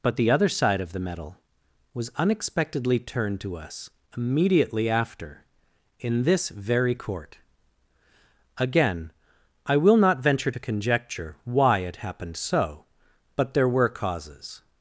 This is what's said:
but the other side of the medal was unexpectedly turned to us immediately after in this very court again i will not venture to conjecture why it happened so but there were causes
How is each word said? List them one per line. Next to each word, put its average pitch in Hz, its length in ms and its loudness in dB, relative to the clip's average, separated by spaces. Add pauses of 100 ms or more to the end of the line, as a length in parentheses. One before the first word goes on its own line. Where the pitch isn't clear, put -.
but 120 140 -2
the 113 160 2
other 175 180 4
side 101 320 0
of 87 120 -8
the 98 60 -4
medal 85 420 -8 (520)
was 117 220 -6
unexpectedly 156 840 0
turned 107 440 -4
to 95 140 -6
us - 340 -14 (280)
immediately 127 720 2
after 110 560 -4 (540)
in 120 240 -2
this 175 260 0
very 120 460 0
court 95 440 -8 (1160)
again 123 560 0 (540)
i 143 100 2
will 196 220 6
not 185 240 4
venture 135 300 2
to 123 100 -4
conjecture 104 880 -4
why 120 340 4
it 90 180 -6
happened 87 400 -10
so 87 480 -2 (520)
but 131 180 -2
there 131 140 4
were 123 200 4
causes 82 720 -6 (200)